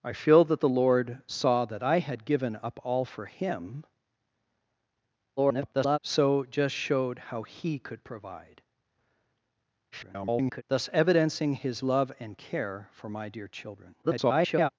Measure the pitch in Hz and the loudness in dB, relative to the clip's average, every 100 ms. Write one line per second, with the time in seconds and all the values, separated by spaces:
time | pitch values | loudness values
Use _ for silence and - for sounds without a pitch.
0 | 127 113 - 156 160 156 143 127 127 123 | -10 -2 8 8 8 4 2 4 4 4
1 | 120 131 - - 139 123 117 104 127 170 | 2 -8 -12 -2 2 2 -2 -4 0 0
2 | 147 123 110 143 127 110 117 - 127 127 | 0 -8 0 0 0 -4 -8 -8 -4 -2
3 | 127 - 101 - 185 113 87 135 - _ | -2 -8 -14 -6 -4 -4 -8 -12 -16 _
4 | _ _ _ _ _ _ _ _ _ _ | _ _ _ _ _ _ _ _ _ _
5 | _ _ _ - 139 127 143 135 135 147 | _ _ _ 0 2 2 -2 -2 0 0
6 | - - 139 139 127 143 139 - - 135 | 0 2 4 2 0 -2 -2 -2 -2 -2
7 | 127 - - 120 104 - 170 143 - 113 | -2 -6 -10 -10 -10 -8 -6 -6 -10 -16
8 | - 113 95 85 82 - _ _ _ _ | -14 -14 -12 -14 -18 -20 _ _ _ _
9 | _ _ _ _ _ _ _ _ _ - | _ _ _ _ _ _ _ _ _ -18
10 | 98 92 98 120 131 - - 131 - 170 | -14 -8 -2 0 -2 -4 -2 -2 0 2
11 | 160 170 160 - 147 139 135 117 131 135 | 4 4 2 0 -4 -2 -4 -2 0 2
12 | 131 - 113 101 - 165 104 98 101 - | 0 -6 -14 -14 -8 -6 -6 -8 -14 -16
13 | 110 107 107 110 101 - - 98 92 - | -10 -8 -8 -10 -12 -14 -14 -16 -20 -6
14 | - 123 127 139 175 156 147 | -4 2 2 2 2 2 2